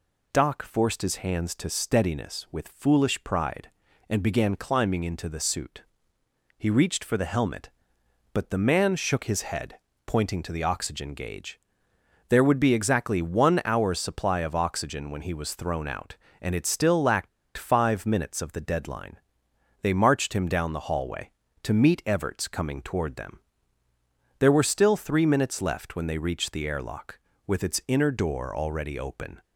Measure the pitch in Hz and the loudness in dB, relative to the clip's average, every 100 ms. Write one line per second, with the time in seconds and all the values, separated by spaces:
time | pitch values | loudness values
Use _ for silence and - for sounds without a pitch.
0 | _ _ _ 139 147 131 - 113 113 - | _ _ _ 2 2 0 -4 0 0 0
1 | 95 - 95 90 85 - 87 - - 120 | -4 -2 -2 -2 -4 -6 -6 -6 2 2
2 | 90 76 52 - - 80 - _ 139 147 | 2 -2 -8 -12 -8 -10 -10 _ 2 4
3 | 139 - - 90 73 - - _ _ _ | 4 -2 -2 -2 -2 -6 -18 _ _ _
4 | _ 107 101 107 104 98 - 131 107 90 | _ 0 2 2 2 0 -2 0 2 0
5 | 85 82 85 78 - - 67 - _ _ | -2 -6 -6 -4 -4 -6 -8 -16 _ _
6 | _ _ _ _ _ _ 107 107 180 - | _ _ _ _ _ _ 2 4 2 0
7 | - 107 - 123 104 50 - _ _ _ | -4 -2 0 0 -2 -4 -14 _ _ _
8 | _ _ _ 104 - 95 107 170 196 185 | _ _ _ -4 -2 0 2 4 2 0
9 | - 135 - 101 - - - - _ _ | -2 -2 -2 -4 -4 -8 -8 -16 _ _
10 | - 117 104 92 - 82 80 90 - 73 | -2 0 0 -2 -4 -2 -2 -2 -6 -8
11 | 71 69 60 50 - - _ _ _ _ | -10 -10 -10 -10 -14 -18 _ _ _ _
12 | _ _ _ 123 139 139 139 117 104 127 | _ _ _ 6 8 6 6 4 4 0
13 | - 98 82 95 147 156 - 113 101 87 | 2 0 2 4 4 4 2 2 2 0
14 | - - 101 90 82 82 85 - 73 73 | -4 -2 0 0 0 0 -2 -2 -8 -8
15 | 73 73 85 78 76 - 87 82 76 53 | -8 -8 -6 -6 -8 -6 -4 -4 -4 -8
16 | 50 - _ _ 90 87 - - 160 170 | -12 -20 _ _ -4 -2 -2 2 2 4
17 | 135 104 - _ _ - - 120 117 104 | 2 2 -2 _ _ -16 2 4 4 2
18 | 107 107 71 - 80 85 78 82 71 58 | 0 0 -2 -6 -8 -8 -4 -4 -4 -12
19 | 50 - _ _ _ _ _ _ 101 95 | -12 -20 _ _ _ _ _ _ 0 4
20 | 113 139 - 101 90 87 82 78 - 76 | 4 4 0 -2 0 0 -2 -4 -4 -4
21 | 64 50 - _ _ _ - 107 147 175 | -4 -10 -12 _ _ _ 0 4 6 4
22 | - 98 71 - - - 78 69 - 92 | 0 -2 -2 -8 -8 -6 -6 -8 -6 -4
23 | 78 62 50 - _ _ _ _ _ _ | -4 -8 -14 -16 _ _ _ _ _ _
24 | _ _ _ _ 135 147 143 - 202 208 | _ _ _ _ 4 6 2 4 4 4
25 | - 151 160 143 131 - 90 64 - 85 | 0 2 4 4 0 -2 -4 -4 -8 -6
26 | 82 80 82 85 - 78 73 73 58 76 | -4 -2 -2 -2 -6 -6 -4 -6 -6 -12
27 | - - _ _ - 95 90 - - 131 | -14 -20 _ _ -4 -2 0 -4 -2 2
28 | 147 127 85 67 64 52 78 78 73 67 | 2 0 -2 -2 -4 -4 -4 -4 -6 -6
29 | 67 - - - _ | -8 -10 -14 -14 _